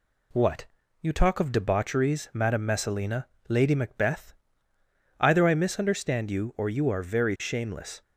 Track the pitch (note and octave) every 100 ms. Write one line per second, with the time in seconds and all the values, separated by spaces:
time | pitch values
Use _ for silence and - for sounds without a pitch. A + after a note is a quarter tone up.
0 | _ _ _ A#2+ A#2 - - _ _ _
1 | D#3+ - F3+ F#3 D#3 A2+ F#2+ G2 G#2+ C3
2 | C3 D3+ - A2+ A2+ A#2 A2 G#2+ - G2+
3 | G2+ A#2+ - _ - A#2 C#3 C#3+ A#2 -
4 | G#2+ D#3 - _ _ _ _ _ _ _
5 | _ _ C#3 E3 E3+ D#3+ F#3 - G3+ G3+
6 | - B2 G#2+ G2 A2 - G#2 A#2 D3 F#2+
7 | F2+ A2+ A#2 F#2+ - A#2+ A#2 D#2+ - -
8 | _